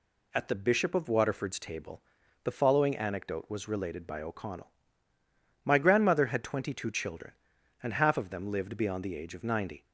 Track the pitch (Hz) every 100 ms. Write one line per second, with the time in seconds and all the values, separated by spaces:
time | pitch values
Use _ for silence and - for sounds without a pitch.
0 | _ _ _ 127 - 101 101 120 180 180
1 | 156 110 107 - 101 - - 80 76 90
2 | _ _ _ _ - - 135 143 143 135
3 | 107 101 - 82 - 104 104 104 90 87
4 | 82 76 78 - 107 90 - _ _ _
5 | _ _ _ _ _ _ - 143 156 208
6 | 208 151 127 123 - 139 135 - 117 -
7 | 101 82 - _ _ _ _ _ 120 101
8 | 151 151 95 90 101 101 95 107 104 92
9 | 95 78 82 90 113 110 92 73 _